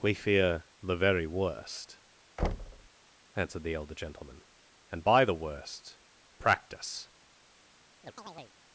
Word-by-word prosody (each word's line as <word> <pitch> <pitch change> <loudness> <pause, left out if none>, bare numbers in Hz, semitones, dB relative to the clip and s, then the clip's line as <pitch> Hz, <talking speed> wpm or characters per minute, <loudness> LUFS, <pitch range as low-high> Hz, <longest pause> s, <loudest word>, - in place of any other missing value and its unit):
"We 105 0 +3
fear 90 -6 +3 0.2
the 90 -1 -1
very 90 -3 +4
worst," 95 +4 -5 1.3
answered 80 - -4
the 80 -1 -3
elder 80 0 -8
gentleman, - - -12 0.5
"and 85 -1 -9
by 130 - +9
the - - +2
worst 75 -3 -10 0.4
practice." - - 0
85 Hz, 95 wpm, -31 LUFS, 80-95 Hz, 1.3 s, by